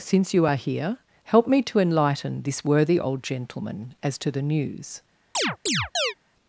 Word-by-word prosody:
Since 190 Hz, 0 st, +1 dB
you 170 Hz, -4 st, +5 dB
are 145 Hz, -2 st, +3 dB
here, 140 Hz, -, -3 dB, 0.3 s
help 230 Hz, +1 st, +5 dB
me 270 Hz, +1 st, +4 dB
to 220 Hz, -2 st, +1 dB
enlighten 145 Hz, -, +1 dB
this 140 Hz, +1 st, -4 dB
worthy 150 Hz, +4 st, +4 dB
old 130 Hz, -4 st, -3 dB
gentleman 125 Hz, -1 st, -8 dB
as 140 Hz, -3 st, -3 dB
to 150 Hz, -, -2 dB
the 135 Hz, -1 st, -4 dB
news. 150 Hz, 0 st, -4 dB
145 Hz, 150 wpm, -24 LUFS, 135-180 Hz, 0.3 s, you